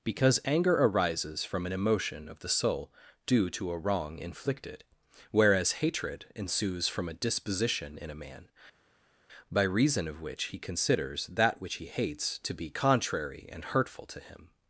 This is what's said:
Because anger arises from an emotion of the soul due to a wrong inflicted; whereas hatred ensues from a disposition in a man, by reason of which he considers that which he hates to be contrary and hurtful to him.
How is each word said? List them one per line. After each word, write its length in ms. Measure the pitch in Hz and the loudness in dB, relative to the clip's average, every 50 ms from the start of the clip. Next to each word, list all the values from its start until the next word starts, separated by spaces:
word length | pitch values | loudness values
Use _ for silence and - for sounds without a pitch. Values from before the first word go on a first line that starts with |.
| _ | _
Because 360 | 113 - - 131 131 123 - - | -4 0 4 4 6 6 4 2
anger 280 | 135 143 170 175 180 175 | 0 0 2 4 4 4
arises 680 | - 139 110 95 101 90 85 82 80 - 78 78 - - | 6 4 4 4 4 2 2 0 -2 -4 -6 -6 -8 -6
from 220 | - - 92 90 | -4 -4 -4 -2
an 60 | 90 | -2
emotion 560 | 95 95 98 110 110 95 - - - 78 76 | -2 0 2 2 2 2 0 -6 -8 -10 -12
of 120 | 76 78 - | -12 -14 -10
the 100 | - - | -2 0
soul 420 | - - - 113 85 69 71 - _ - - - _ _ _ | 0 2 2 0 0 -2 -6 -10 _ -20 -20 -20 _ _ _
due 220 | - 127 117 95 90 | 2 4 4 4 2
to 180 | - - 98 90 | -2 -4 -4 -4
a 80 | 85 | -4
wrong 400 | 85 78 101 101 90 78 76 80 | -2 0 0 0 0 -2 -6 -8
inflicted; 680 | - - 90 - - - 139 139 - - - - - - _ _ _ _ _ - - - _ | -8 -10 -10 -10 -6 -4 -4 -4 -4 -8 -14 -14 -14 -18 _ _ _ _ _ -20 -20 -16 _
whereas 440 | - 104 107 104 98 92 90 - - | 4 6 8 8 6 6 4 2 2
hatred 520 | - - 160 - - - 73 76 - - - - | 2 0 0 0 -2 -4 -6 -6 -8 -12 -16 -10
ensues 520 | 107 104 90 - - 107 98 92 87 85 | -8 -2 0 2 2 2 0 0 0 -2
from 200 | - - - 90 | -2 -2 -2 -4
a 60 | 85 78 | -4 -4
disposition 840 | - - 117 - - - 107 98 90 110 117 - - - 73 73 - | -2 0 0 0 0 0 -2 -2 0 0 0 -2 -4 -6 -10 -10 -10
in 100 | - 78 | -10 -10
a 60 | 73 | -10
man, 340 | 76 76 69 67 - - - _ - - - _ _ _ _ _ _ _ _ _ _ _ _ - - - _ | -10 -12 -12 -14 -16 -18 -20 _ -20 -20 -20 _ _ _ _ _ _ _ _ _ _ _ _ -20 -20 -16 _
by 120 | - 101 | 0 2
reason 440 | 98 95 92 107 131 151 - 101 85 | 2 2 4 4 4 4 4 0 -2
of 140 | 78 76 76 | -4 -6 -8
which 240 | 82 69 67 - - | -10 -10 -6 -6 -8
he 140 | - - 92 | -8 -8 -10
considers 680 | - - 87 - - - 131 92 69 67 71 - - | -8 -6 -2 -2 2 4 4 4 4 2 -6 -8 -8
that 340 | - 90 95 110 120 - - | -6 2 2 2 2 2 -2
which 140 | 95 87 - | -8 -10 -8
he 120 | - 82 | -10 -10
hates 500 | - - - 120 82 147 - - - - - | -8 -4 -2 -2 -2 -2 -4 -6 -6 -6 -6
to 140 | - - | -6 -8
be 160 | 87 - 85 76 | -6 -6 -6 -6
contrary 800 | - - - 135 135 120 - - - 82 76 69 - - - - | -4 2 4 4 4 4 2 -2 -4 -4 -4 -6 -10 -12 -14 -14
and 140 | - 82 - | -12 -12 -10
hurtful 400 | - - 131 123 - - - - | -2 0 0 0 0 -6 -16 -16
to 120 | - - - | -14 -16 -16
him. 300 | - - - - - - _ _ _ | -16 -16 -20 -20 -20 -20 _ _ _